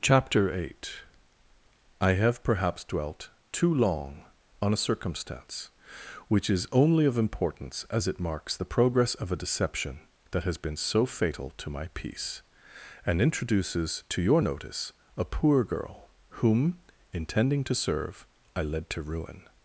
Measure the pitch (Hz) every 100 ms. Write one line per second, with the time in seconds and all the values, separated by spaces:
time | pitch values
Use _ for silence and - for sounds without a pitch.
0 | - 135 - 120 95 90 80 - - -
1 | - _ _ _ _ _ _ _ _ _
2 | 92 95 110 123 - 101 92 - - 85
3 | 76 - - _ _ - 175 151 107 78
4 | 69 76 - _ _ - 101 104 - 110
5 | 95 78 - 65 - - - _ - -
6 | - - - 104 - 92 - 127 151 160
7 | 147 120 110 - 85 - 67 - - 113
8 | 92 - 87 76 - - 90 - 123 123
9 | 120 - 90 87 90 - 92 - 71 67
10 | - _ _ 90 92 80 78 76 - 107
11 | 123 - 85 71 67 - - 71 78 -
12 | - - - - _ _ - - - -
13 | - 85 131 - 120 104 90 87 82 -
14 | _ - 90 160 95 71 - - - _
15 | _ - 107 - 151 143 101 82 - -
16 | - _ _ - 117 110 156 180 - _
17 | _ 87 80 - 131 143 131 127 - 73
18 | 78 - - _ _ - 78 80 80 -
19 | 76 82 - - - _